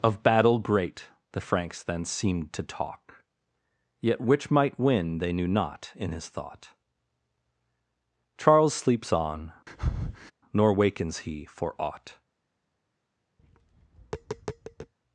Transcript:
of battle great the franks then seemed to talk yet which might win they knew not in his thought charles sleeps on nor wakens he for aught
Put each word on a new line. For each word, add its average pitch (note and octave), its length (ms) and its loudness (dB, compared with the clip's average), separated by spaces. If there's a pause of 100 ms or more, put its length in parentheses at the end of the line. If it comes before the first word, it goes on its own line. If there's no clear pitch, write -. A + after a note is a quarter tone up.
of G#2+ 200 0
battle A2+ 340 6
great G#2 520 -2 (240)
the G2 80 -6
franks F2 420 -4
then E2+ 220 -4
seemed F2 480 -4
to - 100 -8
talk - 600 -12 (760)
yet A2+ 200 0
which C3+ 300 0
might C#3+ 300 2
win F#2+ 380 0
they F2 140 -2
knew F2+ 140 -2
not F2+ 480 -2
in E2+ 180 -6
his D#2+ 160 -10
thought - 420 -14 (1700)
charles D#3 340 6
sleeps - 400 0
on D#2+ 400 -2 (1000)
nor G#2+ 200 6
wakens F#2+ 460 0
he D2+ 240 -10
for - 340 -8
aught - 420 -10 (3000)